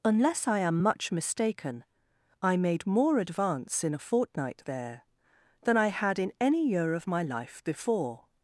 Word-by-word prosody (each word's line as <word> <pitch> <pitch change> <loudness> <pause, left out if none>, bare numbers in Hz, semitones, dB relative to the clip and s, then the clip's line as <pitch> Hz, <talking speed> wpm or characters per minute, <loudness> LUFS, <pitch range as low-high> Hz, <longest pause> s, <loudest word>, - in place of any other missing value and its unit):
Unless 235 +9 +3
I 215 -3 +3
am 170 -2 +2
much 215 0 +1
mistaken, 165 - -2 0.6
I 185 -1 +3
made 175 -1 0
more 255 +9 +4
advance 175 - -1
in 155 -2 0
a - - -4
fortnight 160 - -2
there, 120 -3 -8 0.6
than 235 -1 +4
I 215 -1 +5
had 200 -1 0
in 190 0 -1
any 300 +5 +3
year 170 -9 +1
of 165 -1 -5
my 175 -2 0
life 120 -7 -7
before. 160 - -3
185 Hz, 165 wpm, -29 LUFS, 160-220 Hz, 0.6 s, I